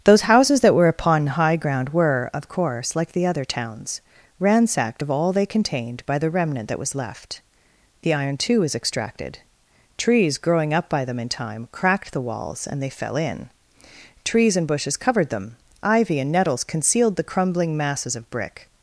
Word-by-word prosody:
Those 205 +1 +9
houses 260 +4 +6
that 215 -4 +8
were 175 0 +6
upon 160 -2 +2
high 160 +3 +2
ground 135 -4 -2
were, 150 -6 +1
of 145 0 -7
course, 155 -10 -3
like 165 0 -2
the 180 -1 0
other 150 -7 -2
towns, 120 -4 -6 0.4
ransacked 200 - +2
of 150 -1 -5
all 165 +7 +1
they 200 +1 +1
contained 130 - -3
by 140 +1 0
the 160 +1 -1
remnant 150 - -2
that - - -4
was 135 0 -4
left; 135 -4 -9 0.6
the 165 - +1
iron, 140 -1 -2
too, 235 - +2
was 145 -9 -1
extracted. 115 - -5 0.6
Trees 210 - +3
growing 160 -1 0
up 170 +1 0
by 150 -4 -1
them 125 -1 -6
in 120 +1 -6
time 115 -1 -7
cracked 185 +1 0
the 145 - -3
walls, 115 -3 -7
and 140 - -7
they 135 - -4
fell 130 0 -7
in. 160 +1 -4 0.7
Trees 230 -3 +3
and 170 -4 0
bushes 145 -2 -1
covered 205 - +1
them; 115 +1 -7 0.3
ivy 205 -8 +2
and 140 +3 -3
nettles 170 -8 +1
concealed 215 - +2
the 165 - -3
crumbling 175 -4 -1
masses 140 -4 -2
of 115 -1 -14
brick. - - -8
155 Hz, 185 wpm, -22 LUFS, 135-185 Hz, 0.7 s, Those